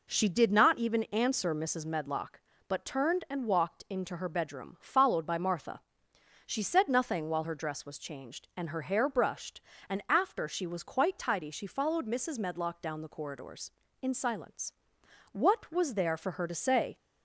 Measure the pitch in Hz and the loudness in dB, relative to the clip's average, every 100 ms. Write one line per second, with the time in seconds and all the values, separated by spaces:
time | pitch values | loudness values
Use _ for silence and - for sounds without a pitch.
0 | _ - 208 175 226 208 269 240 233 226 | _ 0 2 4 6 8 6 6 0 0
1 | 220 214 247 262 175 156 156 165 156 160 | 0 0 2 2 0 -2 -2 -4 -2 -4
2 | 143 139 - - _ _ _ 220 - 269 | -2 -4 -4 -14 _ _ _ -4 -2 0
3 | 294 359 - 277 226 185 170 _ - 190 | 2 0 -2 -4 2 2 2 _ -8 -6
4 | 180 165 180 165 156 139 76 180 - 262 | -4 -4 -2 -2 -2 -6 -12 -16 0 4
5 | 269 170 156 170 185 170 - - _ _ | 6 4 0 0 0 -2 -4 -12 _ _
6 | _ _ _ - - - 202 349 392 254 | _ _ _ -20 -8 -4 2 4 6 2
7 | - 180 156 160 160 151 156 143 - 143 | 2 -2 0 -2 -2 -4 -4 -6 -10 -12
8 | - 143 131 - _ - 170 160 139 202 | -12 -12 -12 -14 _ -6 -4 -4 0 2
9 | 277 254 175 143 - - _ - - 196 | 2 2 0 -2 -12 -16 _ -20 -6 -6
10 | - 330 381 - 151 - 175 175 - - | 2 0 2 -4 -6 -4 -4 -6 -4 2
11 | 320 - - 196 151 - 202 - 294 330 | 2 0 -2 -2 -2 -8 -6 -2 0 0
12 | 220 247 - 262 190 170 170 170 160 156 | -2 -4 -4 -4 -4 -2 -4 -4 -6 -6
13 | 156 - 147 139 - 147 - _ _ _ | -8 -8 -8 -8 -12 -12 -14 _ _ _
14 | 262 254 247 208 - - - _ _ _ | -4 -2 -2 -4 -8 -10 -12 _ _ _
15 | _ - - 196 285 453 - 330 320 202 | _ -20 -14 2 4 4 0 -2 0 0
16 | 170 165 190 165 165 170 - 254 110 - | 0 0 -4 -4 -4 -2 2 2 2 -6
17 | _ _ | _ _